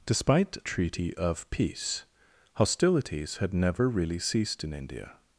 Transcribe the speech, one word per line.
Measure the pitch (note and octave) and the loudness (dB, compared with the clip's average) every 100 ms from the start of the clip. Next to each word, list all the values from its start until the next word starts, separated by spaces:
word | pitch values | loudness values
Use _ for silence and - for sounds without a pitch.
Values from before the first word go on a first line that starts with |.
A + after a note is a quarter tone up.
| - | 0
Despite | A#2 - D3 G3 - | 0 6 4 4 -4
treaty | - - E2+ - E2+ | -6 0 0 0 -4
of | - F2 E2 - | -2 -2 -2 -6
peace, | - G2 - - - - _ _ _ _ | -2 -2 -2 -8 -8 -10 _ _ _ _
hostilities | - A2 - F3 E3+ - D2+ D2+ - | 0 2 4 4 4 0 -6 -8 -4
had | F#2 | -2
never | F2+ F2+ F2 B2+ | 2 2 2 0
really | G#2+ E2 E2+ | 2 -2 -2
ceased | - A2+ G#2+ - | -2 -2 -2 -6
in | D#2 | -8
India. | C#2+ C2 B1 G1+ - _ | -8 -10 -10 -12 -18 _